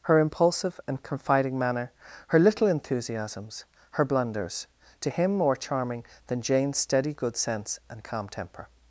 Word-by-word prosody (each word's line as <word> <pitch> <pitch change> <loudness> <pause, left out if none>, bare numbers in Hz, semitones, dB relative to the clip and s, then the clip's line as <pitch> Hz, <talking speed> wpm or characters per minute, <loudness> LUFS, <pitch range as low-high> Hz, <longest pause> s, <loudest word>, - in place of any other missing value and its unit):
Her 160 -2 +7
impulsive 170 +3 +2
and 135 -2 -5
confiding 135 -1 +1
manner, 125 0 -1 0.4
her 160 - +6
little 215 +4 +6
enthusiasms, 115 - -3 0.3
her 150 - +2
blunders, 115 -9 -2 0.3
to - - -1
him 185 +4 +1
more 140 -8 +4
charming 125 -3 -4 0.2
than 125 -1 -3
Jane's 135 +3 +2
steady 135 +2 +2
good 120 -5 -4
sense 110 -2 -1
and 115 -2 -15
calm 110 -4 -6
temper. - - -11
130 Hz, 150 wpm, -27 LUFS, 115-150 Hz, 0.4 s, Her